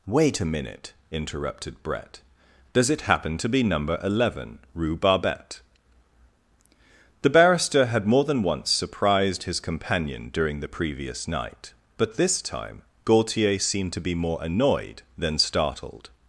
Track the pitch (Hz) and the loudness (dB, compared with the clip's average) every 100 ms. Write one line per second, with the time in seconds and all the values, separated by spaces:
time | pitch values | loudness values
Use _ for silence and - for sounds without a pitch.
0 | - 127 156 - 82 78 62 50 - _ | 0 2 2 2 -2 -2 -6 -12 -18 _
1 | _ 80 78 73 69 - - - 78 58 | _ -6 -6 -6 -6 -8 -14 -10 -8 -8
2 | - - _ _ _ _ _ 123 123 151 | -8 -20 _ _ _ _ _ 2 2 0
3 | - 82 80 80 120 131 117 80 73 82 | 2 2 2 -4 0 0 2 0 0 -2
4 | 98 104 117 71 57 57 _ 82 80 82 | -2 0 0 -2 -14 -16 _ -4 -4 2
5 | 98 92 98 - - - _ _ _ _ | 2 4 0 -4 -12 -20 _ _ _ _
6 | _ _ _ _ _ _ _ _ _ _ | _ _ _ _ _ _ _ _ _ _
7 | _ _ 139 151 175 175 - 143 120 113 | _ _ 4 6 6 4 2 2 4 2
8 | 101 127 143 139 90 71 - - 90 - | 4 4 4 0 0 -2 -2 -2 -2 0
9 | 101 98 98 90 - 85 - 80 - 95 | 2 4 2 -2 -6 -6 -4 -6 -2 -2
10 | 76 62 58 82 80 73 71 - 82 67 | -2 -8 -6 -2 -2 -2 -8 -6 -6 -4
11 | 65 60 - 78 57 - - _ _ - | -8 -8 -6 -6 -6 -12 -20 _ _ -2
12 | 110 - 180 - - 60 53 52 _ _ | -2 0 0 0 -6 -8 -10 -14 _ _
13 | - 113 110 - 104 98 - 101 92 - | 4 4 4 0 0 2 -2 -2 -4 -4
14 | 87 85 85 82 82 92 135 76 50 - | -4 -2 -2 -4 -2 0 2 0 -4 -18
15 | _ - 80 76 - 90 73 - - 57 | _ -6 -4 0 0 0 -2 -4 -14 -16
16 | - _ | -20 _